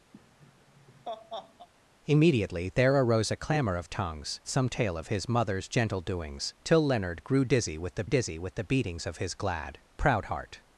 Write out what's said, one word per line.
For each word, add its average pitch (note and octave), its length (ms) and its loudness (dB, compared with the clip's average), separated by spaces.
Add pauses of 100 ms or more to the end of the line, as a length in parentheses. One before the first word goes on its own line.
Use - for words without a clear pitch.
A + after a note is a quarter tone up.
(2000)
Immediately A#2 720 4
there C3 200 4
arose A#2 360 4
a A2+ 60 -2
clamour B2+ 400 0
of F2 120 -6
tongues, D#2+ 580 -6
some C3 220 0
tale F#2 300 -2
of E2 80 -10
his G2+ 200 -2
mother's G#2+ 400 -2
gentle G#2 360 0
doings, D#2+ 500 -6 (100)
till D#3+ 220 4
Leonard G2 380 -2
grew C3+ 200 2
dizzy A2+ 360 0
with F2 160 -8
the - 100 -6
dizzy G2+ 340 -2
with F2+ 160 -8
the G#2 100 -4
beatings G2 420 -2
of E2 120 -6
his F2+ 160 -6
glad, E2 460 -6 (180)
proud A#2 280 2
heart. - 360 -10 (160)